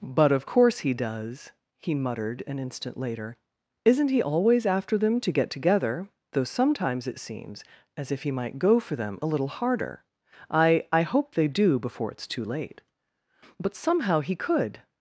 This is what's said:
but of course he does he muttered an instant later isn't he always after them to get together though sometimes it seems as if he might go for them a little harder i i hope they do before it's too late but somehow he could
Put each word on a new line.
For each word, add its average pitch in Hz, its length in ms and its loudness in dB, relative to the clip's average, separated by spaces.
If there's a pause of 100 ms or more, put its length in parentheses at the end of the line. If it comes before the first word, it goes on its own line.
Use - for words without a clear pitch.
but 143 280 4
of 135 160 0
course 240 340 4
he 135 140 -2
does 117 580 -6 (240)
he - 180 -4
muttered 123 540 -4
an 139 100 -6
instant 127 400 -8
later 113 400 -6 (460)
isn't 262 280 4
he 262 120 2
always 214 420 2
after 190 320 0
them 214 220 2
to 180 140 -2
get 131 180 2
together 160 580 0 (220)
though 131 140 0
sometimes 170 600 0
it 123 140 -6
seems 107 460 -12 (320)
as 139 120 -8
if 135 140 -4
he 143 80 -2
might 131 280 -6
go 208 200 4
for 165 160 -4
them 104 280 -4
a 156 40 -4
little 147 220 0
harder 240 560 -4 (460)
i 160 420 4
i 165 80 4
hope 262 340 0
they 156 140 2
do 151 300 2
before 117 320 -4
it's - 160 -16
too - 180 -6
late 131 380 -8 (760)
but 180 160 -4
somehow 226 460 2
he 165 160 -4
could 202 440 -2 (200)